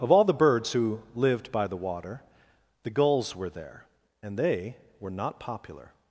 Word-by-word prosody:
Of - - -1
all 195 +4 +10
the 185 -3 +3
birds 120 -9 +4
who 110 -2 0
lived 125 -1 +1
by 105 -3 0
the 95 - -7
water, 90 -1 -8 0.6
the - - -7
Gulls 140 -2 +2
were 90 -1 -7
there, - - -15 0.4
and 100 -1 -10
they 110 +8 -1 0.2
were 95 -2 -9
not 95 +2 -6
popular. - - -12
110 Hz, 175 wpm, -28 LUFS, 95-130 Hz, 0.6 s, all